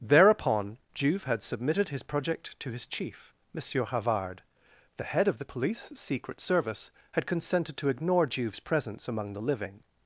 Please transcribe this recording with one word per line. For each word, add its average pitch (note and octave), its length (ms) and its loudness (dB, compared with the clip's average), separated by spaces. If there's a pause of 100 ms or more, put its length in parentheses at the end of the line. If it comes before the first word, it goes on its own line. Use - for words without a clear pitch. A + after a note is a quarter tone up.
Thereupon, A#2+ 760 6 (180)
Juve D#3+ 300 0
had A#2 180 -2
submitted D3 460 0
his C#3 120 -6
project - 580 -4
to B2+ 120 -6
his A#2 160 -8
chief, - 440 -8 (220)
Monsieur C3+ 320 -2
Havard; G#2 560 0 (560)
the - 60 -6
head E3 240 2
of A2 100 2
the C3+ 80 -8
police D3 480 -4
secret - 480 -6
service C3 480 0 (220)
had - 160 0
consented E3+ 500 0
to C#3+ 120 0
ignore E3+ 360 2
Juve's A#2 340 -4
presence - 480 -2
among G#2+ 260 -4
the G2+ 80 -6
living. G#2 400 -4 (240)